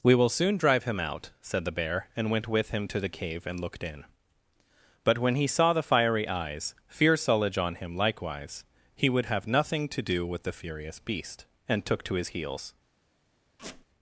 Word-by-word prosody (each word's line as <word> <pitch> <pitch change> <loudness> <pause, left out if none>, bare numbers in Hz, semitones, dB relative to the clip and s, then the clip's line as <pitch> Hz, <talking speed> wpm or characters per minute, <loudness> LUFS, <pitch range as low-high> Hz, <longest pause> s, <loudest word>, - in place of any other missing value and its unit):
"We 125 0 +9
will 125 -1 +6
soon 185 - +2
drive 135 - +5
him 115 -6 -2
out," 80 -3 -5
said - - -3
the 90 - -3
bear, 85 +2 -2
and 110 -1 -1
went 110 +1 0
with 110 -1 +1
him 105 -3 -2
to 105 - -3
the 100 -3 -4
cave 85 -2 -6
and 90 0 -5
looked 85 0 -8
in, 75 -4 -8 1.0
but 115 +1 +4
when 125 0 +3
he 145 +1 +2
saw 165 +4 +5
the 160 -1 +1
fiery 115 -5 +4
eyes, 80 -5 -4
fear 155 +1 +5
sullage 105 -11 +2
on 85 -1 -2
him 90 -2 -10
likewise; 90 -8 -2 0.3
he 140 - +4
would 125 -2 +1
have 100 -4 -1
nothing 150 +5 +1
to - - -3
do 90 -1 -1
with 85 0 -5
the - - -5
furious 80 -1 -10
beast, - - -7 0.2
and - - +1
took - - -1
to - - -3
his 90 -2 -1
heels. - - -7
105 Hz, 195 wpm, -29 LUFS, 85-125 Hz, 1.0 s, We